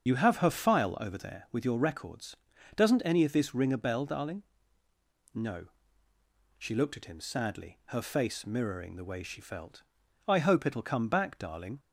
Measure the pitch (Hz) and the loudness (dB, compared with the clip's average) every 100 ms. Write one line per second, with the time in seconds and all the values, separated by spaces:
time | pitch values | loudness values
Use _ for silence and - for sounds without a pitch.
0 | 123 127 220 - 175 - - 196 101 - | 2 4 4 6 2 4 4 4 2 -2
1 | 104 98 98 95 - 120 127 117 151 151 | -6 -8 -10 -14 -6 -2 0 2 0 0
2 | 87 82 - - _ _ - - 214 247 | -14 -14 -18 -18 _ _ -10 2 6 6
3 | 170 170 151 151 139 123 135 131 123 117 | 4 4 6 4 2 0 0 0 -2 -2
4 | 139 147 147 196 _ _ _ _ _ _ | -2 -4 -6 -8 _ _ _ _ _ _
5 | _ _ _ 113 113 90 92 _ _ _ | _ _ _ -6 -6 -6 -12 _ _ _
6 | _ _ _ _ _ _ - 110 143 - | _ _ _ _ _ _ -4 0 0 -2
7 | - 82 - 135 110 - 85 - - 120 | -14 -12 -6 -2 -2 -4 -14 -18 -6 -6
8 | - 151 117 - 101 117 113 92 87 90 | -2 -2 -2 -4 -6 -4 -2 -4 -8 -12
9 | 90 92 85 - - 90 80 - _ _ | -8 -8 -8 -14 -12 -12 -12 -18 _ _
10 | _ _ - 190 156 170 147 120 - 131 | _ _ 2 2 6 4 4 -4 -2 -2
11 | 110 95 95 - 90 82 92 139 _ | 2 0 -2 -8 -8 -8 -10 -12 _